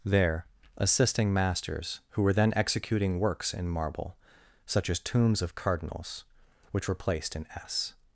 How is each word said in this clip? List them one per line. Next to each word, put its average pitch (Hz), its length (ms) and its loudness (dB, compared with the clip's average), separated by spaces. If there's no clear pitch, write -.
There, 90 420 2
assisting 107 540 2
masters 92 680 -2
who - 120 0
were 98 100 4
then 107 220 4
executing 101 640 0
works 98 340 -2
in 87 160 -2
marble, 82 460 -4
such - 240 0
as 85 100 0
tombs 117 420 2
of - 140 -4
Cardinals, - 680 -6
which 98 160 -2
were 95 80 0
placed - 400 -4
in 78 100 -6
S. - 380 -6